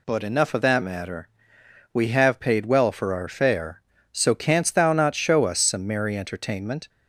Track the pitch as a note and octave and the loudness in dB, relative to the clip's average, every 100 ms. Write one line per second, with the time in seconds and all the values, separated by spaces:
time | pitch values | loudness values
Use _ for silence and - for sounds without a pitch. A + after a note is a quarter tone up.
0 | - A2 G#2 B2+ D3+ B2 C3 B2+ F#2+ F2+ | -4 -4 -2 -2 0 2 2 2 0 -8
1 | F2 E2+ - _ _ _ - - _ A#2+ | -8 -10 -12 _ _ _ -20 -20 _ -2
2 | A2+ C3 C3+ B2 C3 A2 G#2+ C3+ A#2 - | 0 4 4 2 0 0 2 2 2 0
3 | G2+ F#2 F2+ - C3+ G2 D#2+ E2+ _ _ | -4 -4 -6 -2 0 0 -6 -12 _ _
4 | _ - - A2+ - E3 E3 - E3 D#3+ | _ -2 0 0 2 0 2 2 2 2
5 | D3+ - - D#3+ G#2 F2 - G2 G2 G#2+ | 0 0 2 2 2 0 -2 -2 -4 -2
6 | G#2+ G#2 F#2+ - - G2 G2+ C#3+ - _ | -2 -4 -6 -8 -6 -6 -6 -8 -10 _